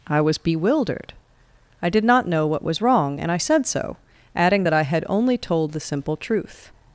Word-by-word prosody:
"I 150 0 +2
was 155 0 +2
bewildered. 200 - -1 0.7
I 175 - 0
did 215 +3 +2
not 245 +2 +4
know 160 -3 +1
what 155 -1 -3
was 165 +5 -3
wrong, 220 - +2
and 170 - -4
I 175 - 0
said 300 - +2
so, - - -4 0.4
adding 180 +2 +3
that 165 -3 +1
I 155 - +4
had 160 +2 -1
only 245 +5 +1
told 160 -6 -2
the 155 - -6
simple 145 +1 -5
truth. 215 +7 -6
170 Hz, 200 wpm, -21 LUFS, 155-220 Hz, 0.7 s, not